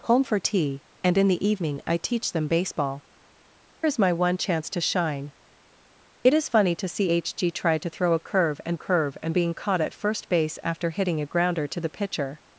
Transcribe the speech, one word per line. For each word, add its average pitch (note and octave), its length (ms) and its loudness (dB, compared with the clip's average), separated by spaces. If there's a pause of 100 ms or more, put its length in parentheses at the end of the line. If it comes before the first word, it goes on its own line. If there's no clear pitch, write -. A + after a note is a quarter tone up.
Home B3+ 180 4
for G#3 160 0
tea, D3 440 0 (200)
and F3+ 120 4
in G3 120 4
the F#3 180 2
evening F3 400 0
I E3+ 120 0
teach - 340 -4
them D#3 160 -2
baseball. D3 580 -2 (800)
Is D4 140 0
my F#3 140 4
one F3+ 240 2
chance E3 340 -2
to F3 100 -2
shine. D3 520 -2 (920)
It C4+ 80 8
is D4+ 160 0
funny F#3+ 260 4
to - 140 -6
see F#3+ 220 0
H. E3+ 280 0
G. F3 140 0
try E3 260 0
to D#3+ 140 -4
throw F3 240 2
a D#3+ 40 0
curve E3 460 0
and E3+ 140 -2
curve D#3+ 480 0
and E3 140 -2
being E3+ 180 2
caught - 280 -2
at - 120 -2
first - 340 -4
base D#3+ 360 0
after E3+ 260 -2
hitting E3 320 -2
a D3 60 -4
grounder E3+ 400 0
to - 120 -6
the D#3 120 -4
pitcher. D#3 500 -6 (180)